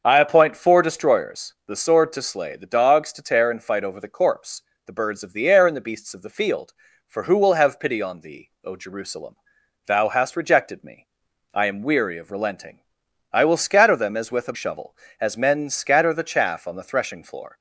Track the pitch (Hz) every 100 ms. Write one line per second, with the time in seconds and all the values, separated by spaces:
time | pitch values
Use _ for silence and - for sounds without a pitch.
0 | 117 143 147 160 156 - 175 180 160 -
1 | 151 110 64 - - _ - 104 - 165
2 | 156 143 127 98 80 - 95 120 127 151
3 | - - - 120 117 117 - 104 98 95
4 | 104 - 180 - - - _ _ - 98
5 | 107 101 101 101 143 190 180 143 113 110
6 | - 92 104 - 208 90 - _ _ _
7 | _ - 101 196 202 165 143 - 147 113
8 | 98 90 78 65 - _ - 92 95 98
9 | 95 80 65 53 _ _ _ _ - 101
10 | 107 127 131 - 165 147 - 101 71 57
11 | _ _ _ _ _ 98 104 101 120 147
12 | 101 85 82 101 107 90 85 _ _ _
13 | _ _ _ 110 151 165 - 196 220 147
14 | 104 110 113 120 127 120 92 78 - _
15 | - _ 110 110 131 147 143 - - 143
16 | 165 156 160 160 101 82 87 90 90 135
17 | - 90 - 65 - _